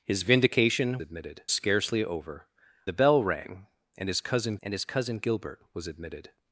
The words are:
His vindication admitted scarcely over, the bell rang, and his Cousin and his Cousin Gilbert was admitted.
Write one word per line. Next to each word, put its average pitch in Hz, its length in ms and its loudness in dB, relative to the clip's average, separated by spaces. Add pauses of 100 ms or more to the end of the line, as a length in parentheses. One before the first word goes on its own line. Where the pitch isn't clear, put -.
His 98 200 -2
vindication 123 760 4
admitted 80 520 -10
scarcely 104 540 0
over, 76 420 -8 (400)
the 92 60 -4
bell 139 300 6
rang, 90 440 -4 (300)
and 92 120 -4
his 92 120 0
Cousin 113 420 -2
and 104 120 -6
his 95 120 -6
Cousin 120 340 -4
Gilbert 101 440 -4 (120)
was 87 140 -8
admitted. 80 420 -12 (220)